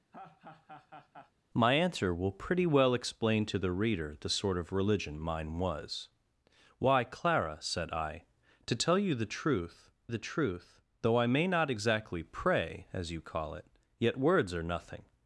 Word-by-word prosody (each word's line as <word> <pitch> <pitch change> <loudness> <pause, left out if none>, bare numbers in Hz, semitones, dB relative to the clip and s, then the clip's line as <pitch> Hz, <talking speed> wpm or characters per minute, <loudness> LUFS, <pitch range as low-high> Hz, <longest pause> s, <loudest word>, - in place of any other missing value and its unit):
My 120 +3 +6
answer 150 - +2
will 95 +3 -1
pretty 180 - 0
well 135 -6 +6
explain 110 -3 +1
to 105 -1 -2
the 95 -1 -1
reader 90 -7 -1
the - - -7
sort 95 -3 +1
of 90 +1 -6
religion 95 -6 0
mine 80 0 -5
was: 90 -5 -4 0.7
"Why, 130 -1 +5
Clara," 130 - 0
said - - -3
I, 80 -1 -5 0.4
"to - - 0
tell 170 +2 +4
you 195 -4 +2
the 115 -5 -3
truth 85 -4 -3
the - - -5
truth, 90 0 -4 0.2
though 115 0 +4
I 120 - +3
may 140 +8 +4
not 165 -5 +2
exactly 110 -7 0
pray, 85 - -1
as 85 -3 -6
you 80 -2 -7
call - - -6
it, - - -14 0.3
yet 120 +2 +2
words 135 - +3
are 85 - -4
nothing. 85 0 -7
105 Hz, 155 wpm, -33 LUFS, 85-130 Hz, 0.7 s, My